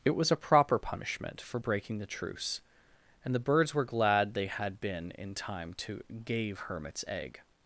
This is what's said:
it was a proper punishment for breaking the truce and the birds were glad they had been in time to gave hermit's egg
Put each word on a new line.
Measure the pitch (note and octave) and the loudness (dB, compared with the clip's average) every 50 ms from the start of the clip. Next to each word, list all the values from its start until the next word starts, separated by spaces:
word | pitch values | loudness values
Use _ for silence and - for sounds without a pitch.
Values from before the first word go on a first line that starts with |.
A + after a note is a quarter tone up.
| _ | _
it | C3+ D#3 | 2 2
was | F3+ - - | 2 2 2
a | - | 0
proper | - - - D3+ D3 C#3+ - B2 | 0 4 6 6 6 8 6 2
punishment | A2 - - - - - - - - - - - - | 2 2 -4 -6 -6 -6 -8 -8 -6 -8 -10 -10 -12
for | - - - | -12 -8 -8
breaking | A#2+ - A#2 G#2 G2+ - - A2 G#2 | -4 0 0 -2 -2 -2 -4 -6 -6
the | G#2 | -6
truce | - - - - F#2 G2 - - - - - _ _ _ _ _ _ _ _ _ _ _ _ _ | -8 -6 -6 -6 -6 -6 -6 -6 -6 -6 -8 _ _ _ _ _ _ _ _ _ _ _ _ _
and | C3 B2+ | 0 0
the | B2 | 0
birds | B2 - C#3+ D#3+ D#3+ D3+ - | 4 4 6 6 6 4 2
were | D3 C3 | -2 -2
glad | - A#2+ A2+ A2 G#2 G#2 G#2 G#2 G#2 A2 | 0 2 4 6 6 8 6 4 4 0
they | G#2 G2 | -2 -2
had | F#2 - - G#2 G2+ F#2+ - | -2 -2 -4 -4 -4 -4 -4
been | - G2+ F#2 E2+ E2+ F2 - | -4 -4 -4 -4 -6 -8 -8
in | - G2 G2 G2 | -10 -10 -8 -8
time | - - - G2+ F2 E2+ E2+ - - | -8 -6 -6 -6 -6 -6 -8 -8 -10
to | - - G2+ - - - - A2+ A2+ | -8 -8 -8 -10 -10 -12 -12 -12 -6
gave | - A#2 A2+ A2 G#2 G2 - | -2 -2 0 0 -2 -4 -6
hermit's | - - F#2+ D#2+ D2 D2 - - - | -8 -8 -6 -6 -6 -8 -8 -8 -8
egg | - G2 F2 C#2 C2 - - - _ _ _ _ | -6 -6 -6 -6 -8 -12 -16 -20 _ _ _ _